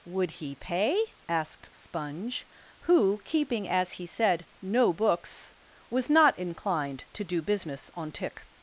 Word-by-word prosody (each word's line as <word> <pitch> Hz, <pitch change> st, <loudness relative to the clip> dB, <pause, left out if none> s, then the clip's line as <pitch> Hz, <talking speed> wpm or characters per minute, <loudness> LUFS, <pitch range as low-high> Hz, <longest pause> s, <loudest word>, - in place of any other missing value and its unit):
'Would 180 Hz, -1 st, -1 dB
he 145 Hz, -3 st, -7 dB
pay?' 220 Hz, -, 0 dB, 0.2 s
asked 160 Hz, -2 st, -2 dB
Sponge, 165 Hz, +12 st, -5 dB, 0.3 s
who, 210 Hz, -, +5 dB
keeping 260 Hz, -, 0 dB
as 185 Hz, 0 st, +1 dB
he 175 Hz, -, -7 dB
said, 180 Hz, -4 st, +2 dB, 0.2 s
'no 205 Hz, +1 st, +4 dB
books,' 195 Hz, -1 st, 0 dB, 0.4 s
was 250 Hz, +2 st, 0 dB
not 305 Hz, -, +7 dB
inclined 165 Hz, -6 st, -2 dB
to 205 Hz, -, -4 dB
do 175 Hz, -2 st, -1 dB
business 160 Hz, -6 st, -2 dB
on 160 Hz, -3 st, -6 dB
'tick.' -, -, -6 dB
185 Hz, 140 wpm, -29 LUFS, 165-230 Hz, 0.4 s, not